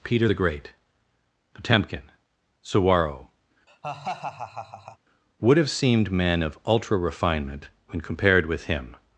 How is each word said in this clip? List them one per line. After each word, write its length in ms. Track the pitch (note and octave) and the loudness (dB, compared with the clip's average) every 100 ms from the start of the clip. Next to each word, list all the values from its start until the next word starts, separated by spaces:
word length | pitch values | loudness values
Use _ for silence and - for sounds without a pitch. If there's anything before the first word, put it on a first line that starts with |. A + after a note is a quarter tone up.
Peter 240 | - A#2+ | -2 2
the 100 | A2+ | 2
Great, 400 | F#2 F2+ D2+ - _ _ _ _ _ _ _ _ | 2 -2 -2 -14 _ _ _ _ _ _ _ _
Potemkin, 480 | - - A2+ G#2 - - _ _ _ _ _ | -14 0 0 0 -10 -14 _ _ _ _ _
Suwarrow, 680 | - A2+ F#2 F2+ D#2 C2+ C2+ _ _ _ _ _ D3+ C#3 F3+ E3+ C#3+ - A#2+ - - G#2 - A2 _ _ _ _ | -2 2 4 4 2 -6 -18 _ _ _ _ _ -14 -10 -10 -8 -12 -12 -14 -14 -16 -18 -20 -20 _ _ _ _
would 160 | G#2+ D3 | 4 4
have 140 | C#3+ | 2
seemed 400 | - C3+ A2+ G2 | 0 2 2 2
men 320 | F#2 F2+ E2+ | 0 2 0
of 160 | D#2 - - | -2 -4 -2
ultra 320 | A2+ - G2+ | -2 0 -2
refinement 720 | F2 - F2+ D#2 C#2 C#2+ - _ _ | -2 -2 -2 -2 -6 -10 -16 _ _
when 140 | E2+ | -10
compared 440 | - D#2+ G2 F#2 D#2+ | -8 0 4 4 2
with 180 | D#2 | -6
him. 320 | - D#2 B1 A#1 _ | -4 -6 -6 -20 _